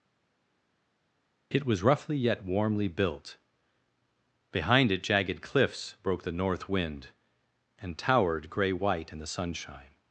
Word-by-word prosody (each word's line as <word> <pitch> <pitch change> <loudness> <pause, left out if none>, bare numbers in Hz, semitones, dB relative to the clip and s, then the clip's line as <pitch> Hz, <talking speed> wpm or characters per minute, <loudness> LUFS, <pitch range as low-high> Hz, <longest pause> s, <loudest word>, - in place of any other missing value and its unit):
It 135 +1 +1
was 110 -6 +1
roughly 145 +5 +3
yet 120 -6 0
warmly 105 +2 0
built. 85 - -3 1.2
Behind 125 +1 +5
it 95 -1 0
jagged 100 -1 +1
cliffs - - 0
broke 90 -2 -2
the 90 - -5
north 90 0 -2
wind, 80 -9 -3 0.7
and 85 -4 -10
towered 80 - +2
gray 95 +2 0
white 90 -3 -2
in 75 - -12
the 80 - -11
sunshine. 75 -6 -7
95 Hz, 125 wpm, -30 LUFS, 85-110 Hz, 1.2 s, Behind